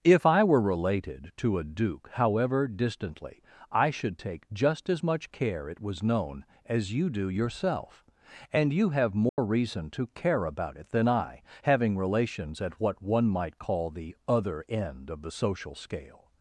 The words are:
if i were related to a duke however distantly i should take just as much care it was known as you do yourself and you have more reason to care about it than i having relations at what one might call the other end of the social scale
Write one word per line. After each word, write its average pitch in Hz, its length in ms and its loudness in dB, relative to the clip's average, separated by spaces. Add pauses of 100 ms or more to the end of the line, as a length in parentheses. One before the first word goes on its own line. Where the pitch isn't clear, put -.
if 175 220 8
i 170 180 6
were 160 180 6
related 87 760 0
to 104 220 2
a 82 40 -2
duke 78 500 -2
however 123 540 2
distantly 101 760 -6 (280)
i 131 200 2
should 101 280 -6
take 87 360 -10
just 139 360 0
as 175 140 -2
much 165 300 -4
care 85 360 -4
it 85 120 -12
was 101 240 -6
known 85 420 -2 (200)
as 110 260 -2
you 160 180 0
do 101 180 -2
yourself 113 760 -4 (480)
and 151 200 2
you 190 180 2
have 123 260 2
more 117 280 2
reason 107 480 -2
to 123 160 -4
care 139 380 -2
about 73 320 -6
it - 120 -18
than 117 180 2
i 120 340 -2 (200)
having 120 340 4
relations 95 640 -2
at 90 180 -6
what 104 220 -2
one 110 280 2
might 87 280 -2
call 85 320 -2
the 80 260 -10 (140)
other 98 400 0
end 73 400 -6
of 78 140 -10
the 82 80 -8
social 92 440 -4
scale - 640 -14